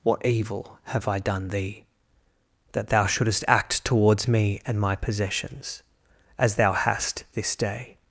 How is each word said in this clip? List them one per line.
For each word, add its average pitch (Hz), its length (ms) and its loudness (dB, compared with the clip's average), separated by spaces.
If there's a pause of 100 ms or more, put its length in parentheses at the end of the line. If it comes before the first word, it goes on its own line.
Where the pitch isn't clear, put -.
What 113 220 0
evil 110 600 -2
have - 220 -4
I 101 120 0
done 95 300 -2
thee, 98 360 -6 (840)
that - 180 -4
thou 107 160 4
shouldest 107 420 0
act - 380 2
towards 107 420 4
me 107 380 2
and 107 140 -2
my 98 160 2
possessions, - 880 -6 (560)
as 117 160 2
thou 101 180 4
hast - 500 -2 (120)
this - 200 -4
day? 113 420 -6 (120)